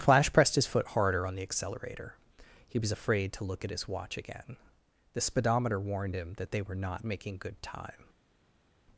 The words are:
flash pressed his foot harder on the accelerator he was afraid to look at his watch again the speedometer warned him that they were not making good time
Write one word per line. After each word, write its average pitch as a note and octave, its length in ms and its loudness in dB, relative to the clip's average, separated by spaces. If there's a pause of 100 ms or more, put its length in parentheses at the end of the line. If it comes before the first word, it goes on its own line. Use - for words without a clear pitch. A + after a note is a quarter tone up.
flash C#3 320 8
pressed - 220 8
his C3+ 100 4
foot - 220 0
harder F#2 400 2
on F#2+ 100 -6
the F#2+ 60 -6
accelerator - 760 -8 (500)
he - 120 -4
was A2 120 0
afraid G2+ 440 2
to - 100 -8
look F#2+ 220 -6
at - 40 -6
his F2 160 -6
watch F#2 300 -6
again - 400 -12 (560)
the A#2+ 80 -4
speedometer A#2 580 2
warned G2 360 -2
him F2+ 240 -6
that - 160 -6
they G#2 100 0
were G2 140 -6
not F#2 280 -4
making G#2 340 -6
good - 260 -10
time - 400 -12 (920)